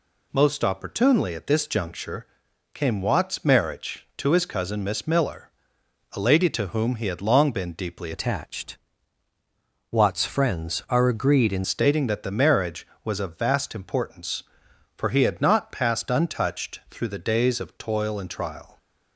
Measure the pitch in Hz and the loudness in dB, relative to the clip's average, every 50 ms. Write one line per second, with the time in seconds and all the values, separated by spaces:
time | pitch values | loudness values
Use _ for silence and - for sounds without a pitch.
0 | _ _ _ _ _ _ - 139 147 147 - - - 101 95 - - 90 _ - | _ _ _ _ _ _ 2 4 4 4 4 2 0 0 0 -2 -8 -10 _ 2
1 | 240 277 262 190 113 92 85 82 - - 143 156 - - - 101 87 82 80 - | 4 4 4 4 2 0 -4 -6 0 0 0 0 0 -2 -2 -2 -2 -2 -8 -10
2 | - 82 85 107 - _ _ _ _ _ _ _ _ _ _ - 147 127 110 98 | -8 -8 -8 -8 -10 _ _ _ _ _ _ _ _ _ _ -2 -2 0 0 0
3 | 92 101 127 160 185 190 - - - 151 135 113 87 80 73 - - - - - | 0 2 2 0 0 -2 -6 -4 2 4 4 4 4 0 -6 -8 -10 -12 -12 -12
4 | _ _ _ - - 143 160 180 175 - - 98 92 90 104 104 98 98 110 - | _ _ _ -4 0 0 2 2 0 -2 -4 -4 -2 -2 -4 -4 -2 -2 -4 -4
5 | - 156 160 170 151 82 - 85 - _ _ _ _ _ _ _ _ _ _ _ | -2 0 2 2 2 0 -4 -10 -18 _ _ _ _ _ _ _ _ _ _ _
6 | _ _ - 107 98 117 143 165 180 170 - - 104 90 - 110 110 120 123 107 | _ _ -8 -2 4 4 4 4 4 0 0 -2 -4 -2 -2 0 0 0 -2 -2
7 | 117 98 87 85 98 107 120 139 156 143 113 101 90 87 85 - 92 87 - - | -4 -4 -4 -2 0 4 4 4 4 4 0 -2 -4 -6 -6 -6 -6 -6 -6 -6
8 | 90 80 82 - - 123 107 78 - _ - - - - - _ _ _ _ _ | -8 -8 -6 -4 -4 -4 -4 -4 -6 _ -12 -12 -12 -14 -18 _ _ _ _ _
9 | _ _ _ _ _ _ _ _ _ _ _ _ _ _ _ _ _ _ - 113 | _ _ _ _ _ _ _ _ _ _ _ _ _ _ _ _ _ _ 2 4
10 | 107 98 92 - - - - - 139 127 92 82 80 82 - - - - 123 123 | 4 4 2 -2 -6 -2 0 0 2 2 0 -2 -4 -6 -6 -8 -4 0 2 2
11 | 123 127 117 107 - 139 147 139 120 104 95 95 95 - - - 117 139 143 156 | 4 2 2 2 2 4 4 6 4 2 2 0 -2 -4 -2 2 2 2 4 2
12 | 143 113 107 - - 98 98 110 135 156 139 101 92 87 80 - - _ _ _ | 0 0 -2 -2 -4 -6 0 2 4 4 4 4 2 -2 -6 -10 -16 _ _ _
13 | _ 113 104 95 98 90 85 _ 117 123 135 143 - - - 107 92 - - 131 | _ -4 -2 -2 -4 -6 -4 _ 0 0 0 0 -2 -6 -10 -12 -8 -4 -4 -4
14 | 113 - - 90 87 - - - - _ _ _ _ _ _ _ _ _ _ - | -4 -4 -8 -14 -10 -10 -10 -10 -12 _ _ _ _ _ _ _ _ _ _ -4
15 | - 104 104 139 127 104 95 - 135 160 208 214 - _ - - 127 117 117 - | -4 0 2 4 2 2 2 2 2 4 4 2 0 _ -6 -2 -2 0 0 -2
16 | - - 123 139 165 170 - - 101 87 - - - - - - _ - - - | -2 -2 0 0 0 0 0 -2 -2 -2 -2 -6 -12 -12 -12 -18 _ -20 -8 -6
17 | 120 101 98 92 85 113 110 113 123 127 120 - 117 - _ _ - 113 110 107 | -6 -4 -4 -4 -2 0 0 2 2 0 0 -2 -8 -10 _ _ -6 -4 -2 -2
18 | 107 107 107 101 95 90 - - 87 80 78 78 - - - _ _ _ _ _ | -2 -2 -4 -4 -6 -8 -6 -6 -6 -6 -6 -12 -18 -20 -20 _ _ _ _ _
19 | _ _ _ | _ _ _